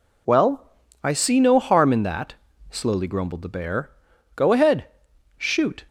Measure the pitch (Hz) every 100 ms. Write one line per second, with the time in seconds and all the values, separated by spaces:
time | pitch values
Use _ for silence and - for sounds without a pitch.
0 | _ _ - 123 214 277 _ _ _ _
1 | 143 147 - 254 254 254 - 180 143 117
2 | 98 80 135 - _ _ - - 123 98
3 | 90 98 90 87 90 90 85 101 156 _
4 | _ _ _ - 147 247 302 156 - _
5 | _ _ _ _ - - 269 - -